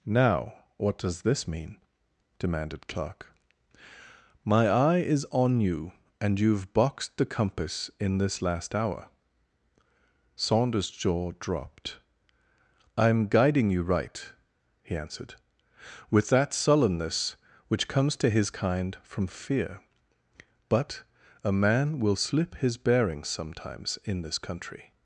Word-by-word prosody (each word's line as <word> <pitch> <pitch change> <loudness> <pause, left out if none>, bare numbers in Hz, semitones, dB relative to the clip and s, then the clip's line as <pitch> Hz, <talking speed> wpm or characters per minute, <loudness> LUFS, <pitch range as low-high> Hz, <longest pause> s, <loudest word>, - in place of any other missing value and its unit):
"Now, 120 +2 +2
what 100 0 -1
does 90 -2 -4
this 115 +8 +1
mean?" 80 +5 -8 0.6
demanded 80 -4 -4
Clark; - - -9 1.1
"my 110 +1 +5
eye 145 +10 +5
is 155 -3 +1
on 125 -2 +3
you, 85 -4 -1 0.3
and 100 -1 0
you've 105 -3 +1
boxed 130 +5 +1
the 140 - +3
compass 95 -10 -3
in 95 -2 0
this 100 0 -1
last 90 -1 -3
hour." - - -3 1.3
Saunders' 110 -3 +2
jaw 90 -2 -2
dropped. - - -7 1.0
"I'm 115 -1 +4
guiding 140 +1 +5
you 90 -2 +1
right," 85 -4 -3 0.5
he - - -6
answered, - - -10 0.7
with 105 -1 +4
that 135 +2 +4
sullenness 100 - +2 0.3
which - - 0
comes 140 +2 +2
to 135 - +3
his 105 -1 +3
kind 95 -1 -3
from 100 -3 -4
fear, 95 - -4 0.8
"but - - 0 0.4
a - - +1
man 115 +10 +3
will 105 -3 +2
slip 150 - 0
his 125 -3 0
bearings 115 -11 +1
sometimes 80 0 -6
in 90 -5 -4
this 80 0 -3
country." 85 -1 -11
105 Hz, 120 wpm, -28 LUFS, 90-125 Hz, 1.3 s, my